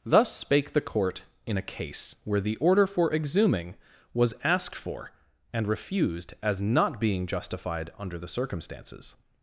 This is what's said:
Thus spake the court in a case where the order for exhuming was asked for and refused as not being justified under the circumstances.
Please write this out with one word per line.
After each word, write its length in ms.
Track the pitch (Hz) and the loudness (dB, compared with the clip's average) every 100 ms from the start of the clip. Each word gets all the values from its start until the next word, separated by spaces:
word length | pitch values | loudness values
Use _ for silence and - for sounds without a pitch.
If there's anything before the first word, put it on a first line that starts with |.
Thus 320 | 113 165 240 | 6 4 6
spake 360 | - - 143 139 | 0 2 2 2
the 100 | 147 | -2
court 420 | - 110 92 - - _ | 0 0 0 -2 -16 _
in 120 | - 98 | -4 -4
a 40 | |
case 540 | - - 76 - - - | -4 -8 -4 -4 -4 -6
where 160 | 107 104 | -2 0
the 160 | 101 110 | 0 2
order 300 | 165 190 190 | 4 4 4
for 260 | - 170 | 2 2
exhuming 640 | 160 147 170 220 95 87 - _ - _ | 0 0 2 4 2 -2 -14 _ -20 _
was 200 | 117 120 - | 2 2 2
asked 320 | 151 180 - | 0 0 0
for 360 | - - 69 - _ _ _ _ | -4 -8 -8 -10 _ _ _ _
and 140 | 113 104 | -2 0
refused 680 | 107 - 196 123 82 - - | -2 -2 0 0 0 -8 -4
as 200 | 107 95 | -2 0
not 400 | 101 131 196 113 | 2 2 2 0
being 260 | 110 92 90 | 0 0 -2
justified 640 | 90 - 92 87 82 80 - | -4 -4 -6 -4 -6 -6 -8
under 180 | 98 85 | -8 -8
the 100 | 85 | -6
circumstances. 880 | - 131 87 - 73 - 50 - - _ _ | -4 -4 -4 -6 -10 -12 -10 -14 -14 _ _